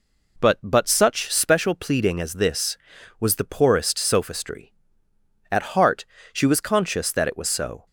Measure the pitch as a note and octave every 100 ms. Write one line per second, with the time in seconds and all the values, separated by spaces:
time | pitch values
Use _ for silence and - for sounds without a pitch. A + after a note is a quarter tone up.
0 | _ _ _ - A2+ - G#2 A#2+ - -
1 | G#3+ - - - - E3 G3 E3+ - C3+
2 | G#2 F2 D#2+ F2+ G2 - - - _ -
3 | - _ A2 - - - C#3+ F#2 - -
4 | - G2+ - - - - - _ _ _
5 | _ _ _ _ _ G2 - F#3+ D#3 -
6 | - - - - C3+ D3+ - G#3+ F#3 F#2
7 | - - D#2+ - D#2 - C2 A1+ _